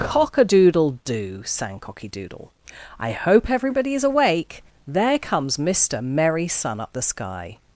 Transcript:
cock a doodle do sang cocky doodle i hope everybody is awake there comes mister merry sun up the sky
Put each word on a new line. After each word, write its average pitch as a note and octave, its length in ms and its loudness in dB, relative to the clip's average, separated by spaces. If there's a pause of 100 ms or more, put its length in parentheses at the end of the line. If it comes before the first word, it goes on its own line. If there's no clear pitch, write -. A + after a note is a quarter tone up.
cock - 340 0
a B3+ 60 8
doodle E3+ 600 6
do G2 380 -6
sang G2 340 -6
cocky - 300 -14
doodle F#2+ 420 -12 (500)
i A2+ 120 -4
hope G3+ 400 4
everybody C4 420 0
is C4+ 100 0
awake C4+ 600 0 (240)
there A3 320 0
comes C#3 400 -2
mister D3+ 420 0
merry D#3+ 460 0
sun A2+ 320 -4
up - 140 -10
the B2+ 100 -6
sky F#2 560 -8 (160)